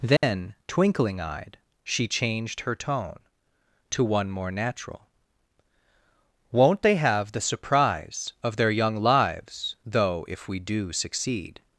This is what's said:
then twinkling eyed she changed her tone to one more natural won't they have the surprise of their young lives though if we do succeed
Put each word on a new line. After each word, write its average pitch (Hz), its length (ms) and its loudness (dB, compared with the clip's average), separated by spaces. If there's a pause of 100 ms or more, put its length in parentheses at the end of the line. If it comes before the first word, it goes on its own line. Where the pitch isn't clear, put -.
then 117 540 2 (120)
twinkling 131 540 2
eyed 80 380 -8 (240)
she - 240 -2
changed 113 540 -4
her 120 140 -4
tone 120 420 -6 (760)
to 131 120 0
one 104 280 0
more 92 200 -4
natural - 560 -6 (1400)
won't 135 280 6
they 208 160 6
have 107 360 2
the 113 100 -2
surprise - 920 0 (100)
of 113 140 -4
their 113 140 4
young 110 260 0
lives 107 880 0
though 101 420 0
if - 220 -10
we 95 100 -4
do 95 360 -4
succeed - 680 -4 (180)